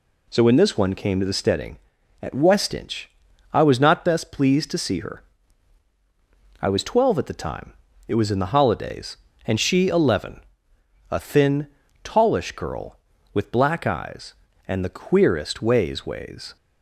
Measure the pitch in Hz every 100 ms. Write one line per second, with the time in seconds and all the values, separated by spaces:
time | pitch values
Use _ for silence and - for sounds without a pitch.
0 | _ _ _ - 117 127 202 - 95 95
1 | 104 92 98 95 - 82 58 - _ _
2 | _ _ - 123 165 196 - - - -
3 | - _ _ _ _ 135 156 123 147 170
4 | 180 165 - - 135 139 - 180 - 90
5 | - - _ _ _ _ _ _ _ _
6 | _ _ _ _ _ _ 98 98 - 240
7 | 262 170 - 92 82 62 - - _ _
8 | - 110 104 98 95 139 135 92 - -
9 | - - _ _ - 110 - 185 185 170
10 | 143 98 - - _ _ _ _ _ _
11 | _ 85 - 147 139 143 143 _ _ _
12 | - 214 226 113 - - 76 60 50 _
13 | _ _ _ 104 - 117 143 165 113 78
14 | 50 50 - _ _ _ - 95 90 -
15 | - 190 165 80 76 - 113 120 80 67
16 | - 57 - - - - _ _